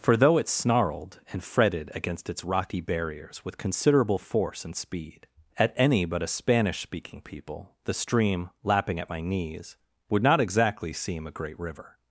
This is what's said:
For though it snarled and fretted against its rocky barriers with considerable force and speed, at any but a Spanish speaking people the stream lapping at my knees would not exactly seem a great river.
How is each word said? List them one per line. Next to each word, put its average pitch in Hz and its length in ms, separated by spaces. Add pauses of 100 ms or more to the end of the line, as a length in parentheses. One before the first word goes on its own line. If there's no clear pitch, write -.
For 117 160
though 147 220
it - 80
snarled 90 720 (120)
and 95 120
fretted 90 500
against 85 340
its - 160
rocky 92 380
barriers 82 640
with - 140
considerable 107 580
force - 480
and 82 100
speed, - 520 (300)
at 110 180
any 123 300
but 85 180
a 82 40
Spanish 110 520
speaking - 420
people 78 640
the - 100
stream 98 560 (140)
lapping 101 360
at 87 100
my 82 120
knees 85 560 (320)
would 104 140
not 147 180
exactly 104 500
seem 80 360
a 78 40
great 78 280
river. - 400 (100)